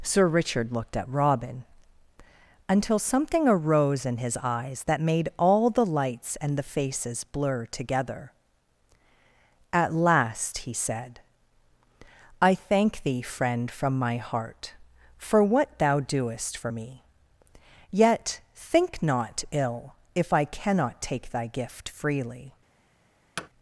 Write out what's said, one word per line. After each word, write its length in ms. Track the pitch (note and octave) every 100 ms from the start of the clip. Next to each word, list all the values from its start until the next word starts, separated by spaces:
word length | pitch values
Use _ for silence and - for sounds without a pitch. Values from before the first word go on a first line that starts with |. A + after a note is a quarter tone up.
Sir 260 | - G3+ F3+
Richard 440 | E3 D#3 B2+ A2+
looked 260 | A#2+ - -
at 100 | C3
Robin 580 | C#3 C#3+ C3+ B2 B2 - - _ _ _ - - _ _ _ -
until 320 | G3 G3+ G#3+
something 480 | - C4 D4+ E4 C#4+
arose 580 | G3 D#3 D3+ C#3+ C#3
in 120 | B2+ A#2+
his 200 | B2 -
eyes 420 | B2+ A#2 C3 C3 -
that 140 | D3
made 280 | D#3+ E3 D#3+ -
all 320 | F3 G#3 A#3
the 160 | A3+
lights 520 | G#3+ D3+ C3+ A#2 - -
and 200 | D3 C#3+
the 60 |
faces 640 | C3+ - C#3 C3 A#2+ A#2+
blur 400 | - C#3 C#3+ B2+
together. 680 | A#2 - B2 C3 B2 G#2+ B2+ _ _ _ _ _ _ _ _ _ _ _ _ _ _
At 200 | F3 D#3+
last 680 | D#3+ F3 D#3+ A#2 A2 - -
he 140 | -
said, 460 | A#2 - A2+ B2 A#2+ _ _ _ _ _ _ _ _ - - - -
"I 140 | F#3
thank 480 | F#3+ - G3 G#3+ -
thee, 180 | D3 B2+
friend, 480 | A#2+ - B2 A#2+ A#2+
from 300 | - C#3 C3
my 180 | B2 A#2
heart, 560 | A2+ A#2+ A2+ - - - - _ - -
for 260 | - G#3+
what 360 | G#3 B3 D4+ -
thou 200 | D3 C#3+
doest 580 | C3 C#3 A#2+ A2 - -
for 140 | A#2+
me; 360 | A#2 A#2 C3 _ _ _ _ _ - _ - -
yet, 480 | F#3+ A3+ A3 - - _
think 480 | - - E4 F4+ -
not 400 | D#3+ B2+ A2 - -
ill 440 | D3+ C3 A#2 C3+ _ _
if 160 | F3+ E3
I 140 | D#3+
cannot 560 | D3+ - G#3 G3 B2 -
take 300 | - B2+ -
thy 160 | B2 A#2
gift 420 | C3 A#2 - -
freely. 680 | - D3+ C#3+ A#2+ B2 C3 _ _ _ _ _ _ _ _ - - _